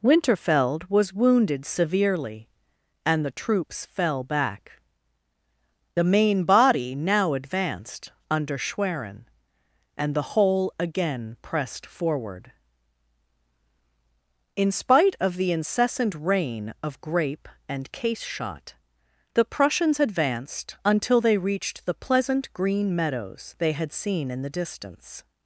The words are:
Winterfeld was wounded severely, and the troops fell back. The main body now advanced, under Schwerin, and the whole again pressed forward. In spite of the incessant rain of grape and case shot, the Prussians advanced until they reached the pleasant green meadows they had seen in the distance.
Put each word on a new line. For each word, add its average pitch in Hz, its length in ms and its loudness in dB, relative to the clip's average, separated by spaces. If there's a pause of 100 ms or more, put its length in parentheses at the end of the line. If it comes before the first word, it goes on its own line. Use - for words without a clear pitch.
Winterfeld 175 840 4
was 196 240 2
wounded 208 500 2
severely, 165 880 -2 (560)
and 156 180 2
the 143 140 -4
troops - 480 -2
fell 151 380 -2
back. 131 560 -4 (1120)
The 170 100 2
main 196 400 4
body 185 520 4
now 175 400 0
advanced, 135 760 -6 (180)
under 151 280 -2
Schwerin, 127 680 -6 (680)
and 147 200 -2
the - 200 -2
whole 190 440 2
again 147 640 -4
pressed - 420 -4
forward. 120 680 -6 (2000)
In 196 160 2
spite 330 480 4
of 180 160 0
the 185 160 0
incessant 214 640 0
rain 147 680 -2
of 147 200 -6
grape 156 460 -2 (220)
and 135 220 -6
case - 320 -4
shot, - 500 -8 (640)
the 233 100 4
Prussians 294 540 2
advanced 151 840 -2
until 208 380 2
they 220 160 2
reached 196 480 -4
the 170 80 -2
pleasant 262 600 0
green 196 420 0
meadows 131 640 -4
they 160 140 0
had 156 200 -4
seen 165 380 -2
in 127 100 -4
the 139 80 -4
distance. - 760 -10 (220)